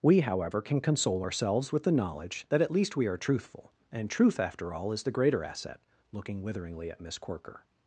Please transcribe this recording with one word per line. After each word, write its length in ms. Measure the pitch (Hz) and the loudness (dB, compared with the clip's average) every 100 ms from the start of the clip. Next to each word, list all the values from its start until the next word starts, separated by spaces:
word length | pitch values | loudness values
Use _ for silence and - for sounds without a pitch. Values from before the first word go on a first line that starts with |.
We, 180 | 147 190 | 8 6
however, 400 | 127 92 82 104 | 4 0 0 -4
can 200 | - 143 | 0 0
console 400 | 143 143 120 92 | 2 2 2 0
ourselves 540 | 92 - 104 107 135 | -2 -2 2 2 0
with 100 | 151 | 0
the 80 | 180 | 2
knowledge 540 | 151 90 73 90 - - | 2 2 -6 -10 -10 0
that 120 | 147 | 2
at 100 | 160 | 2
least 240 | 190 196 - | 2 0 0
we 100 | 113 | 0
are 120 | 90 | 0
truthful; 560 | - 131 - - - _ _ | 0 0 -2 -20 -20 _ _
and 180 | 113 107 | -8 -6
truth, 300 | - 240 - | 4 4 6
after 340 | 85 - 85 | -4 -4 -8
all, 200 | 82 98 | -4 -4
is 100 | 107 | -2
the 80 | - | -2
greater 320 | 123 135 120 | 2 2 2
asset", 380 | 78 - 78 - _ _ _ | -4 -8 -12 -14 _ _ _
looking 320 | 104 - 101 | -10 -8 -6
witheringly 440 | 98 98 85 82 82 | -6 -6 -8 -8 -8
at 80 | 82 | -8
Miss 180 | 82 - | -12 -10
Quirker. 460 | - 82 - - _ _ | -8 -10 -10 -18 _ _